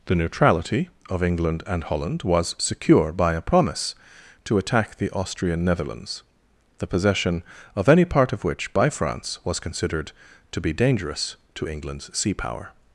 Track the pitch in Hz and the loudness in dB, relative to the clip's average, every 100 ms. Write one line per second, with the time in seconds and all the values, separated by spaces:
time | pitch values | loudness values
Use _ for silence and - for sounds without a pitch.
0 | - 90 82 - 143 85 - 113 180 _ | 0 0 0 4 4 4 0 -2 -2 _
1 | - 92 87 85 82 80 - 87 - 78 | -6 0 0 2 0 -2 -4 -6 -2 -4
2 | 73 110 98 85 85 - - - - 131 | -2 -4 2 2 0 -4 -6 -2 6 6
3 | 78 85 85 82 - 180 113 - - - | 6 0 0 0 2 2 2 -2 -8 -10
4 | - - - - - 104 - 120 101 - | -20 -20 -20 -20 0 0 2 0 0 -6
5 | 101 98 92 - 90 82 87 85 71 57 | -4 -4 -6 -2 -2 0 0 0 -2 -8
6 | - - _ _ _ _ _ _ 98 95 | -12 -14 _ _ _ _ _ _ -4 2
7 | 101 95 92 85 - - - - 98 170 | 2 2 0 -2 -6 -20 -10 0 6 6
8 | 175 147 127 98 85 76 - 95 139 - | 6 2 0 0 -4 -4 -2 2 2 0
9 | 73 60 - - - 87 87 - 87 80 | -4 -4 -10 -8 -6 -6 -6 -6 -4 -4
10 | 76 - - - _ - 85 78 123 120 | -6 -16 -20 -20 _ -4 -4 2 2 2
11 | 78 73 - - _ - 80 76 73 69 | -2 -6 -8 -10 _ -8 -8 -6 -8 -10
12 | - - 110 90 58 57 - _ _ | -10 -4 -2 -2 -6 -8 -12 _ _